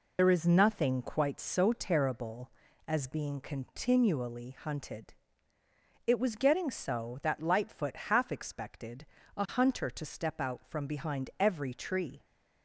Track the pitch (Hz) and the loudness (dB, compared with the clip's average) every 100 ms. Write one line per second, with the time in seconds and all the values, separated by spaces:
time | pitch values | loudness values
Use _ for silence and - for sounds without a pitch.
0 | _ - 185 180 170 170 214 - 139 131 | _ 2 4 6 6 6 6 4 0 0
1 | - - 143 - - - 196 240 - 160 | -2 0 0 -2 -4 2 2 2 0 2
2 | 135 123 113 117 127 _ _ _ - 156 | 2 -2 -8 -8 -14 _ _ _ -4 -2
3 | 131 160 147 143 - 139 127 - - 254 | -2 -4 -4 -6 -6 -6 -6 -6 2 4
4 | 233 143 123 120 120 - 156 147 - 113 | 4 2 -2 -6 -10 -8 -6 -6 -6 -12
5 | - - _ _ _ _ _ _ _ _ | -12 -20 _ _ _ _ _ _ _ _
6 | - 226 247 214 269 330 330 - - 120 | 0 2 0 4 4 4 0 -4 -4 -4
7 | 117 127 156 - 160 190 - - 143 - | -4 -4 -2 -2 2 2 0 -4 -6 -6
8 | - 226 - 139 - - 107 - 113 127 | 0 0 0 -8 -8 -10 -12 -10 -12 -12
9 | 147 - - - 202 - 262 - 135 - | -16 -20 -16 -6 -4 2 2 2 -6 -6
10 | 147 - 160 - 135 127 _ 156 143 151 | -12 -4 -6 -4 -6 -6 _ -6 -4 -4
11 | 151 143 131 _ 208 165 139 123 - 185 | -4 -4 -6 _ 0 0 -6 -6 -4 -4
12 | 151 - _ _ _ _ | -4 -10 _ _ _ _